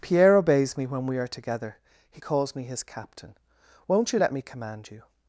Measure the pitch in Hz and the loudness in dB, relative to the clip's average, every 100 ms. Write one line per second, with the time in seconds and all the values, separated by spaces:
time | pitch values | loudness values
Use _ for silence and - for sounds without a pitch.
0 | - 175 185 202 165 139 135 - 131 135 | 0 6 8 6 6 4 2 -4 -6 -4
1 | 131 127 123 - 120 117 113 - _ _ | -4 -4 -6 -8 -8 -6 -8 -14 _ _
2 | _ - - 147 139 139 123 127 - - | _ -20 -4 -2 -2 -6 -10 -12 -12 -14
3 | 107 - 90 - _ _ _ _ - 196 | -16 -20 -20 -20 _ _ _ _ -2 0
4 | 233 233 180 135 - 127 110 107 107 107 | 0 0 0 0 -10 -12 -12 -12 -16 -20
5 | _ _ | _ _